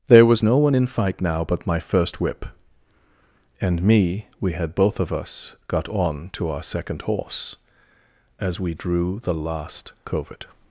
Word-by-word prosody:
There 115 -2 +12
was 115 -1 +5
no 115 +4 +5
one 145 -1 +5
in 130 -1 +4
fight 95 -8 -2
now 85 -2 0
but 85 +2 -3
my 85 -1 +1
first 85 0 0
whip - - -3 1.1
and 90 -3 0
me, 100 -1 +3
we 95 -3 -1
had 85 -1 -4
both 100 +1 +3
of - - -1
us - - -3
got - - -2
on 85 -5 -2
to 85 - -3
our 75 - -4
second - - -2
horse - - -3 0.8
as 90 -2 -3
we 90 -3 -3
drew 90 +4 -2
the 105 -7 -2
last 80 -1 -5
covert. - - -6
90 Hz, 170 wpm, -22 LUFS, 85-105 Hz, 1.1 s, There